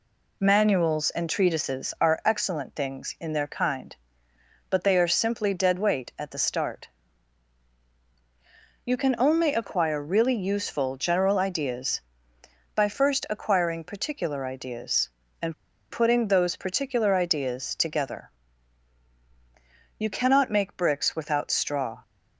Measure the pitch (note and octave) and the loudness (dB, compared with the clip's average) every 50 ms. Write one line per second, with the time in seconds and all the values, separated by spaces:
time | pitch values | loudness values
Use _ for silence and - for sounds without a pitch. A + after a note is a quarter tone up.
0 | _ _ _ _ _ _ _ _ G3 G3 G3+ G#3 G#3+ G#3+ G3+ F3+ E3+ D#3+ D#3 D#3 | _ _ _ _ _ _ _ _ 2 4 4 6 6 4 4 4 4 2 2 0
1 | - - - E3+ E3+ E3 - - F#3+ F3+ E3 D3+ - - C3+ C3+ C3+ - - _ | -2 -4 -4 -4 -4 -4 0 2 2 2 2 0 -2 -2 -4 -4 -6 -8 0 _
2 | E3 D#3+ D#3+ - _ A3 A3 - - - - G3+ - - _ - C#3 C3+ C3+ C3+ | 2 2 2 2 _ 0 0 0 -2 -2 -2 -4 -4 -6 _ -4 -4 -4 -4 -8
3 | C#3 - - _ F3 D#3+ D#3 D3+ D3 D3 - - F#3+ D#3 C3+ C3 - - - _ | -10 -12 -10 _ -6 -2 -2 -2 -2 -4 -4 -2 -2 -2 -2 -4 -8 -14 -20 _
4 | _ _ _ _ _ _ _ _ _ _ _ _ _ _ - F3+ - G3 F#3+ F3+ | _ _ _ _ _ _ _ _ _ _ _ _ _ _ -2 0 2 4 4 4
5 | F3 E3+ - - - A3+ A#3 - G#3+ G3+ G3 E3+ F#3 F#3 F3+ E3+ G#3 G#3 E3 C3 | 4 2 0 0 0 -2 -2 0 -2 -2 0 2 2 2 2 2 2 0 0 0
6 | B2 - _ - D3+ C#3+ - C3+ - - - E3+ D3+ B2+ A2 _ - - _ _ | -4 -10 _ -10 -10 -8 -6 -6 -6 -4 -2 -2 -4 -4 -6 _ -16 -20 _ _
7 | _ _ _ _ _ _ _ _ _ _ _ _ _ _ _ _ _ _ _ _ | _ _ _ _ _ _ _ _ _ _ _ _ _ _ _ _ _ _ _ _
8 | _ _ _ _ _ _ _ _ _ _ - - - _ _ _ _ - B3+ B3+ | _ _ _ _ _ _ _ _ _ _ -20 -20 -20 _ _ _ _ -2 -2 2
9 | - C4 B3+ - B3+ D4 D#4+ E4 E4+ D#4 - - A3 - - F#3 E3 D#3 D#3 D3 | 2 0 2 4 4 4 4 4 2 2 0 0 -4 -2 0 0 2 2 0 -2
10 | D3 D3 F#3 G#3+ A#3 B3+ B3+ G#3+ F3+ F#3+ G3+ G3+ - - - D3+ C3+ C3 C3+ C3 | -2 0 2 2 4 2 2 0 0 0 -2 -2 -2 -4 -2 -2 -2 -2 -2 -2
11 | - F3 F3 F#3 F#3+ F#3+ G3+ F#3+ F#3+ G3 F3 E3 D3 C3 B2 B2 - - - - | 0 0 2 2 2 2 2 2 0 -2 -2 -2 -2 -2 -2 -4 -4 -6 -6 -6
12 | _ _ _ _ _ _ _ _ - _ _ _ _ _ _ - G#3 G#3 - - | _ _ _ _ _ _ _ _ -20 _ _ _ _ _ _ 0 0 0 2 2
13 | C#4 C#4+ C#4 - - - G#3 - - - G3+ F3+ F3 E3+ E3 E3 E3 - G#3+ G3 | 2 2 2 -2 -4 -6 -8 -6 0 0 2 2 2 0 -2 -4 -6 -10 -8 -6
14 | - - C#4+ - F#3 D#3 D3 C#3 C3+ C3 C3 B2+ - C3 A#2+ A#2 - - - - | -6 -6 -4 -4 -2 -2 -2 -2 -4 -4 -6 -6 -8 -8 -8 -8 -6 -4 -4 -4
15 | - - _ _ _ _ _ _ - E3 D#3+ _ _ _ _ _ _ _ - - | -4 -4 _ _ _ _ _ _ -6 -6 -6 _ _ _ _ _ _ _ -2 0
16 | A#3 A3+ A#3+ A#3+ A#3 F#3+ G3+ F#3 F3+ F3 - - - F#3 - - C#4 C4+ - A#3+ | 2 4 4 2 2 4 4 4 4 2 -2 -4 -6 -4 -2 -2 -4 -2 -2 0
17 | A3 G3+ F#3+ F#3 F3+ F3 - D3 C3+ B2+ B2 B2+ - - - - - D#3+ D#3 D3+ | 2 2 2 2 2 2 0 0 0 -2 -4 -4 -6 -10 -6 -6 -6 -2 -2 -2
18 | C#3 - A#2+ - - - _ _ _ _ _ _ _ _ _ _ _ _ _ _ | -2 -2 -6 -12 -12 -18 _ _ _ _ _ _ _ _ _ _ _ _ _ _
19 | _ _ _ _ _ _ - _ _ _ _ _ _ _ _ _ _ _ _ _ | _ _ _ _ _ _ -20 _ _ _ _ _ _ _ _ _ _ _ _ _
20 | G#3+ G#3+ - - B3 B3+ C4+ C#4 C4+ - G#3 G#3 G3 - _ - F3+ D#3+ D3 - | -4 -4 -2 0 4 4 6 6 4 4 0 0 0 -2 _ 0 2 2 2 2
21 | - - - D#3+ D3 - D3+ C#3+ - - - - - - D3 C#3+ C3 A#2 A2+ A#2 | -2 -4 -4 -4 -2 0 -2 -2 0 -2 -4 -4 -2 -2 -2 -2 -2 -4 -6 -10
22 | _ _ _ _ _ _ _ | _ _ _ _ _ _ _